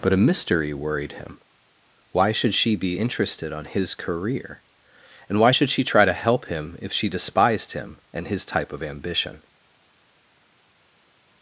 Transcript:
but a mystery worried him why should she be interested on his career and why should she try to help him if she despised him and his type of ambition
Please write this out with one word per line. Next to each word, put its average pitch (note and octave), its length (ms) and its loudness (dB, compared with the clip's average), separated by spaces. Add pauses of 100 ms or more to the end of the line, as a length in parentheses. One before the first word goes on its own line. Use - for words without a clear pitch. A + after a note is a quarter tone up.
but F#2+ 120 2
a F#2 40 4
mystery F2+ 560 2
worried D2 400 -4
him - 260 -16 (720)
why F#2+ 200 4
should A2 240 0
she A2+ 200 2
be F2+ 240 -2
interested F#2+ 560 -2
on D2+ 120 -8
his F#2 300 -2
career F2+ 680 -6 (680)
and G2+ 100 0
why A#2 120 8
should C3+ 220 4
she C3 140 0
try G#2 200 6
to F#2+ 80 4
help A#2 340 0
him E2+ 320 -8
if - 140 -8
she - 160 0
despised G2 640 0
him - 260 -10 (140)
and E2 160 -8
his G2 160 -2
type - 280 -2
of D2 120 -8
ambition D#2+ 640 -6 (2000)